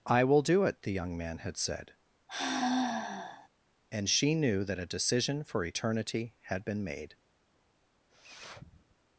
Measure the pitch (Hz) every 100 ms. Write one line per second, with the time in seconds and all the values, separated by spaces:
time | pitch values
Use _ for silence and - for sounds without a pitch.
0 | - 123 131 147 143 185 185 - - 95
1 | 90 85 82 82 92 - - 78 - -
2 | _ _ - - 262 254 247 254 247 226
3 | 208 196 - - - _ _ _ _ 107
4 | 98 - 143 160 139 98 98 90 90 90
5 | - 123 120 147 151 110 85 - 113 110
6 | 107 117 117 _ - 95 110 104 95 73
7 | 76 - _ _ _ _ _ _ _ _
8 | _ _ - - - - - - _ _
9 | _